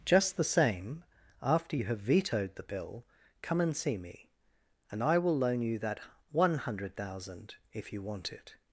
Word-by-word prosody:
Just 190 +1 +6
the 170 - +2
same, 140 - +2 0.4
after 160 +3 +2
you 125 - 0
have 120 -2 -2
vetoed 110 - +2
the - - -10
bill, - - -8 0.4
come 170 +1 -1
and 165 -3 +2
see 145 -6 -1
me, 90 -2 -14 0.6
and 105 +3 -4
I 165 +4 +5
will 175 -3 +2
loan 125 -2 +2
you 115 -1 -1
that 105 -1 -3 0.3
one 170 +2 +5
hundred 105 -8 -5
thousand 95 -2 -9 0.2
if - - -9
you 105 - -6
want 100 -2 -6
it." - - -16
125 Hz, 180 wpm, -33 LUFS, 100-165 Hz, 0.6 s, Just